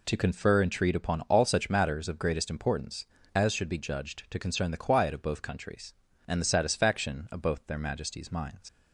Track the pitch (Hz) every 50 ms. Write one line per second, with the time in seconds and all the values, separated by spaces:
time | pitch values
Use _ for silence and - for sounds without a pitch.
0 | _ - - - - 92 90 - - 104 101 101 98 87 - - 95 90 87 87
1 | - - 85 80 - _ - 107 123 - - 90 - - 98 101 92 78 76 78
2 | 80 92 82 78 - 85 80 78 - - 82 76 - 127 107 76 65 - - -
3 | - _ _ _ - _ _ 98 104 110 - - 95 78 87 78 - - 71 69
4 | 71 73 - - - _ - 92 - 92 - - 95 87 80 - - - 131 131
5 | 98 73 71 73 - 78 76 - - - 73 76 - - - - - - _ _
6 | _ _ _ _ _ - 87 87 82 - - 87 78 78 - - 110 110 110 -
7 | - - 67 67 85 - - 87 - 85 76 - _ - 78 76 76 73 69 71
8 | 76 - - - 71 - 90 85 76 69 - - _ - _ _ _ _